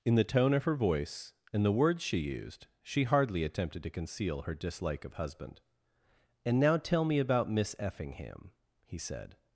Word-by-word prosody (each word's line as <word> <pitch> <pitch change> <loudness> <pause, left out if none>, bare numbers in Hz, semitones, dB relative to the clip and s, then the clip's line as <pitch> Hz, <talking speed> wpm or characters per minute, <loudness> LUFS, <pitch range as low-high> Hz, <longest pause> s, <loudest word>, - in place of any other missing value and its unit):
In 115 -1 +4
the 110 - +7
tone 130 +3 +4
of 140 0 +3
her 160 -2 +2
voice, 85 - -1 0.2
and 105 - +2
the 105 - +5
words 160 +10 +4
she 110 - -1
used, 70 -5 -6
she 140 - 0
hardly 130 - +3
attempted 80 - -4
to - - -5
conceal 85 -3 -5
her - - -5
dislike - - -5
of - - -12
husband. - - -9 0.8
"And 120 +1 +3
now 150 +4 +6
tell 165 0 +1
me 155 -2 +3
about 130 -4 +2
Miss 105 -1 0
Effingham," 80 -9 -9 0.3
he - - -10
said. - - -9
120 Hz, 180 wpm, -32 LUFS, 90-140 Hz, 0.8 s, the